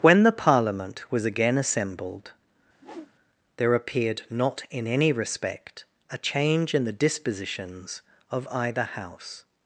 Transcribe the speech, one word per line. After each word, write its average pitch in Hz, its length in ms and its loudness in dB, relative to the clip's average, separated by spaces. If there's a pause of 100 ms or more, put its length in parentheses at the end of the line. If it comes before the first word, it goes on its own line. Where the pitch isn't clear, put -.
When 180 220 8
the 226 80 8
parliament 110 800 2
was 117 140 0
again 113 340 2
assembled, 95 720 -4 (1300)
there 120 180 4
appeared 117 540 -2
not 127 420 -2
in 117 160 -6
any 143 240 4
respect - 720 -6 (260)
a 131 80 -8
change 156 560 0
in 135 120 2
the 107 120 -4
dispositions 95 1040 -4 (300)
of 127 160 -4
either 120 380 -2
house. - 580 -14 (220)